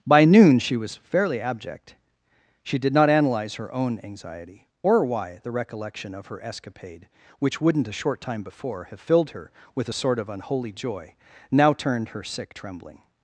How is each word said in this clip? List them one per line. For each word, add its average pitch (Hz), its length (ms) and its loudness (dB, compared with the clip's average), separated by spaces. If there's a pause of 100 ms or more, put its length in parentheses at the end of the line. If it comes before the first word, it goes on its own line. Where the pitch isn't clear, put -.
By 151 180 8
noon 165 340 10
she 120 180 -4
was 110 180 -8
fairly 175 440 -2
abject. 107 560 -10 (680)
She - 160 -4
did 135 140 -2
not 151 160 6
analyze 127 460 2
her 110 180 -12
own 123 300 -4
anxiety, 92 640 -16 (140)
or 202 240 2
why 98 380 -8
the 120 80 -10
recollection 107 640 -10
of 98 120 -16
her 101 160 -14
escapade, 95 640 -16 (320)
which - 220 -2
wouldn't 151 260 2
a 107 40 -12
short 131 280 -4
time 113 220 -8
before 95 440 -12
have 104 140 -18
filled 165 320 2
her 85 200 -18 (240)
with 123 140 -4
a 117 40 -8
sort 123 260 -2
of 104 120 -6
unholy 113 420 -8
joy, 98 420 -10 (380)
now 147 220 6
turned 120 360 -4
her 101 140 -12
sick - 300 -12
trembling. 90 460 -18 (240)